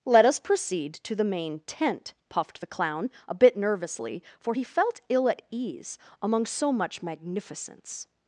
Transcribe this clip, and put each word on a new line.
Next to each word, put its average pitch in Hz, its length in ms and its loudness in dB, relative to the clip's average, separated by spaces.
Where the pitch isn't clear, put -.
Let 226 200 10
us 277 140 4
proceed 170 540 -2
to 220 120 -6
the 208 80 0
main 165 440 -2
tent," - 460 -4
puffed - 300 -4
the - 80 -10
clown 165 420 -2
a - 60 -6
bit 240 240 6
nervously, 202 640 -4
for 233 140 -6
he 247 140 -4
felt 427 440 -2
ill 254 200 2
at - 220 -2
ease 226 460 -8
among 220 260 0
so 294 260 -2
much 196 300 -2
magnificence. 165 1040 -10